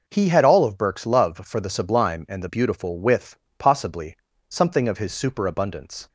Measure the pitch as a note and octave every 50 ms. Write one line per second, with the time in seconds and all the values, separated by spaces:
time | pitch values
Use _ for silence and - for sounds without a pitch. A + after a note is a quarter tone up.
0 | _ _ - G3+ G3+ F3+ E3+ E3 C3+ C3+ E3+ G3+ D3+ A2+ G2+ - G#2+ G2 F#2 -
1 | - A2+ A#2 B2+ G#2 E2+ E2+ - F#2 - - A2+ F#2+ F#2+ - - F#2+ F2+ A2 A#2+
2 | A2 F2+ E2 E2 D#2 - G2 F#2+ F2+ F2+ - A2+ B2 C3 C#3 _ - F2+ F2 F2
3 | F#2 B2 A#2+ A2 - - - _ _ _ _ _ - C#3 D3 - - F#2 E2 E2+
4 | D#2 D#2+ - _ _ _ _ _ _ _ - - F3+ F3 - D3+ B2 A#2 F#2+ -
5 | G#2+ F2+ - - - C3+ - - G2 F#2 D#2+ - G2 G2 D#2+ D2+ C#2 - - -
6 | - _